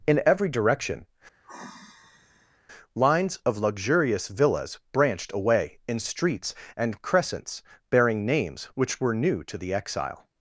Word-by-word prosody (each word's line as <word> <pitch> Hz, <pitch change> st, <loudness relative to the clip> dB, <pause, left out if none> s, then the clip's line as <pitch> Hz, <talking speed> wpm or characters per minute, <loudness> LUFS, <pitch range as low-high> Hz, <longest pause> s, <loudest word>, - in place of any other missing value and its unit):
In 150 Hz, -, +6 dB
every 195 Hz, 0 st, +5 dB
direction, 115 Hz, -7 st, 0 dB, 1.9 s
lines 155 Hz, +9 st, +3 dB
of 115 Hz, -4 st, +1 dB
luxurious 110 Hz, -, +1 dB
villas 145 Hz, +9 st, +1 dB
branched -, -, +1 dB
away 115 Hz, +4 st, +1 dB
in 120 Hz, -1 st, -2 dB
streets 105 Hz, -, -2 dB, 0.2 s
and 115 Hz, -3 st, -3 dB
crescents 185 Hz, -1 st, -1 dB, 0.3 s
bearing 115 Hz, -4 st, +4 dB
names 150 Hz, +2 st, -1 dB
which 130 Hz, 0 st, -1 dB
were 120 Hz, -3 st, +1 dB
new 115 Hz, -, 0 dB
to -, -, -9 dB
the 90 Hz, +1 st, -6 dB
exile. 100 Hz, -, -5 dB
120 Hz, 120 wpm, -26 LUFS, 105-150 Hz, 1.9 s, In